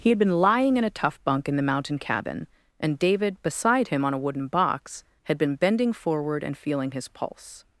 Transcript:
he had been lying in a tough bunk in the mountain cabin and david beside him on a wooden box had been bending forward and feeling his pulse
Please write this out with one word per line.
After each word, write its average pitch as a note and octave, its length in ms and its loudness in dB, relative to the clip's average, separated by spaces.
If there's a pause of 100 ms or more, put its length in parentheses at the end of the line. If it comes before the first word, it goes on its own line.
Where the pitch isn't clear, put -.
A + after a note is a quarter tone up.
he A3+ 80 4
had A#3 80 4
been G3 240 4
lying B3 360 4
in A#3 60 2
a G#3+ 60 0
tough - 340 -4
bunk C#3 240 0
in C#3+ 100 0
the C#3+ 40 2
mountain C#3 380 0
cabin G2+ 480 -4 (320)
and D3+ 180 -2
david G3 460 0
beside A#3 460 0
him C#3 140 0
on C#3 120 0
a - 20 -4
wooden C#3 300 -4
box - 560 -2 (220)
had D3+ 120 0
been C#3+ 200 0
bending A3+ 360 2
forward D3+ 500 -2
and C#3+ 140 -6
feeling C#3 320 -4
his B2+ 180 -8
pulse - 580 -12 (140)